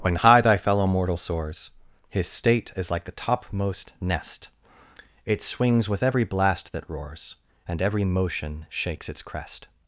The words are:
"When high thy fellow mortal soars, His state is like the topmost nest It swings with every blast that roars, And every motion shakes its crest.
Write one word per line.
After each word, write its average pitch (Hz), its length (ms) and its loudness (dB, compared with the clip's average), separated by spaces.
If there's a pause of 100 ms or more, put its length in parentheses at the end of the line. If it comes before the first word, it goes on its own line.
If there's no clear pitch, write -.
"When 90 140 2
high 117 280 8
thy 110 160 6
fellow 101 300 2
mortal 90 300 2
soars, 78 540 -6 (380)
His 95 200 -2
state - 480 0
is 90 120 -4
like 85 140 -4
the - 80 -12
topmost - 880 -4
nest - 480 -4 (800)
It 104 180 -2
swings 120 460 2
with 101 140 0
every 127 200 2
blast 95 480 0
that - 180 -8
roars, 73 460 -8 (320)
And 85 140 -4
every 101 240 0
motion 85 640 -2
shakes - 400 -6
its 78 120 -8
crest. - 460 -12 (200)